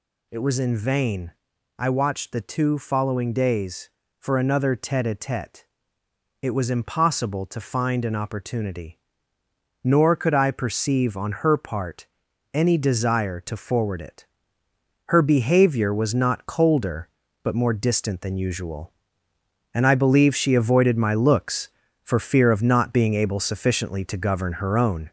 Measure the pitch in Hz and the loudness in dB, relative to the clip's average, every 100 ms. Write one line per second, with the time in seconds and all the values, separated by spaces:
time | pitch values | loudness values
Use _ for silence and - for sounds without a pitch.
0 | _ _ _ 117 135 131 127 113 113 139 | _ _ _ -4 -2 0 -2 -2 -2 0
1 | 123 98 85 _ _ _ _ - 127 131 | 0 -4 -8 _ _ _ _ -6 -2 0
2 | 143 135 - 120 - - 151 147 - 135 | -2 -4 -6 -8 -6 -2 0 -2 -2 -2
3 | 135 127 120 117 127 113 95 - - _ | 0 -2 -2 0 0 0 -4 -10 -18 _
4 | _ _ - 131 131 139 135 127 - 135 | _ _ -2 0 2 2 0 -2 -2 -2
5 | 117 104 - 117 - - _ _ _ _ | -2 -4 -6 -6 -8 -18 _ _ _ _
6 | _ _ _ _ 135 123 120 123 113 - | _ _ _ _ -4 -2 0 -2 -4 0
7 | 165 - 113 98 95 113 - 131 127 123 | 0 0 -4 -6 -8 -10 -6 -4 -2 -2
8 | 117 107 107 104 - 120 104 87 82 - | -2 -4 -6 -8 -8 -6 -6 -8 -14 -18
9 | _ _ _ _ _ _ _ _ 127 143 | _ _ _ _ _ _ _ _ 0 4
10 | 156 165 170 143 135 135 123 - - 135 | 4 2 0 2 0 -2 -6 -4 -2 0
11 | 123 98 104 101 160 151 - 107 90 - | 0 -2 -6 -2 0 0 -2 -6 -6 -10
12 | - _ _ _ _ 147 170 170 139 120 | -20 _ _ _ _ 0 2 2 2 0
13 | 117 117 101 87 - 107 - 123 107 90 | 0 0 -2 -6 -8 -10 -2 -2 0 -6
14 | 80 - _ _ _ _ _ _ _ _ | -10 -20 _ _ _ _ _ _ _ _
15 | - 170 147 143 117 180 190 131 101 104 | 2 4 6 2 4 6 6 4 0 0
16 | 110 123 127 120 - - 165 151 101 78 | 0 0 0 -2 -6 2 4 4 0 -6
17 | - _ _ _ 117 107 120 107 123 117 | -12 _ _ _ -4 0 0 0 0 -2
18 | - 92 98 95 95 90 87 76 80 _ | -4 -6 -4 -2 -2 -4 -8 -8 -12 _
19 | _ _ _ _ _ _ _ 117 131 135 | _ _ _ _ _ _ _ 0 2 4
20 | 135 139 143 135 139 123 113 127 127 117 | 4 6 4 2 2 2 4 4 4 2
21 | 107 107 131 113 - - - _ _ _ | 0 2 4 2 0 -10 -10 _ _ _
22 | - 117 - 135 120 104 120 123 113 123 | -2 -2 2 4 4 4 2 2 2 0
23 | 110 104 104 98 - 104 127 - - 98 | 2 0 0 -2 -4 -2 0 0 -4 -6
24 | 95 98 101 95 92 85 98 110 120 82 | -6 -4 -2 -2 -4 -4 -2 0 0 -2
25 | 80 | -6